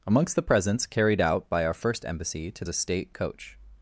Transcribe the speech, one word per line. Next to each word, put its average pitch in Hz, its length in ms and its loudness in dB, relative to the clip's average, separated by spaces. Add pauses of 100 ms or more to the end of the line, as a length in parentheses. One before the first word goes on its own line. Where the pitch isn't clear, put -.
Amongst 127 280 2
the - 60 2
presents 101 460 2
carried 107 340 2
out 87 260 2
by 85 160 0
our 80 120 0
first - 300 -4
embassy 80 460 -6
to - 160 -10
a 85 60 -6
state - 400 -4
coach. - 440 -8 (240)